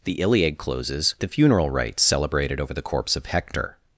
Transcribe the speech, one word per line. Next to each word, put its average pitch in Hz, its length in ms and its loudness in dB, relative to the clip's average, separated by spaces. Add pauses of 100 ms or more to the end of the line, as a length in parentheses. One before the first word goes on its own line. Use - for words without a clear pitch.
The 92 180 -4
Iliad 90 360 2
closes 65 640 -2
the 95 80 -2
funeral 104 420 4
rites 64 320 -2
celebrated 71 580 0
over 71 140 -6
the 73 80 -6
corpse - 340 -2
of 139 80 -8
Hector. - 540 -4 (180)